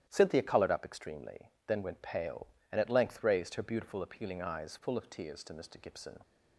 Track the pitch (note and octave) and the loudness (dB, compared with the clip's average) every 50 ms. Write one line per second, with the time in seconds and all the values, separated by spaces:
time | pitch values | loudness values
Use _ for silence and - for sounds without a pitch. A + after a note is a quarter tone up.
0 | _ _ - - G3+ F#3 - C3+ - - - A2+ G2 F2 F2 - - - - - | _ _ 6 6 6 8 8 2 4 6 6 6 6 6 4 2 0 -10 -12 -10
1 | - - D2+ D2 A#1+ G1+ G1+ - - _ _ _ _ - G#2+ G#2 G2 F2+ E2+ _ | -10 -10 -10 -8 -10 -12 -14 -16 -20 _ _ _ _ -2 -2 -2 -2 -6 -8 _
2 | - - - F#2+ E2 D#2 A#1 - - - _ _ _ _ - G#2+ G#2 - A#2+ B2+ | -12 -6 -4 -4 -4 -4 -6 -8 -12 -14 _ _ _ _ 0 0 0 4 4 4
3 | A#2 - - - - A2 G2+ F2+ E2+ - - - G#2 - A#2 A2 G2 - - G2+ | 4 4 -2 0 2 4 4 4 2 -2 -6 -8 -4 -4 -4 -4 -4 -4 -6 -6
4 | F2 - - - A2+ F#2+ F#2 F2+ F2+ F2 E2 D#2+ D#2 D2+ - - - - B2 A2+ | -6 -6 -8 -10 -8 -6 -6 -4 -4 -4 -4 -6 -6 -10 -12 -8 -6 -4 -4 -4
5 | - - - - F#2 D2+ C#2+ - - - E2 D#2 E2 - - - - D#2+ _ - | -4 -6 -12 -10 -8 -8 -10 -12 -12 -12 -12 -12 -12 -14 -16 -16 -16 -14 _ -12
6 | - - - - - _ _ _ _ _ _ | -14 -14 -14 -16 -20 _ _ _ _ _ _